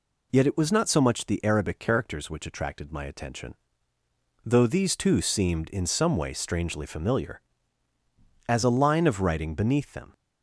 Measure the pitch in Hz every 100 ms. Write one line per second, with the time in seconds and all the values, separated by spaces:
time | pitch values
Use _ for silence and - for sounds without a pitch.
0 | _ _ _ 127 135 - 156 214 220 156
1 | 127 113 - 104 107 107 95 - - 117
2 | - 78 - 78 80 - 73 - 73 76
3 | 71 - 69 64 60 - _ _ _ _
4 | _ _ _ _ 113 120 120 170 190 -
5 | 196 123 - - 90 82 80 98 87 -
6 | 165 113 69 - - 87 85 76 71 78
7 | 90 127 71 - _ _ _ _ _ _
8 | _ _ _ _ - 117 123 123 143 156
9 | 170 101 92 80 78 80 107 143 - -
10 | 52 _ _ _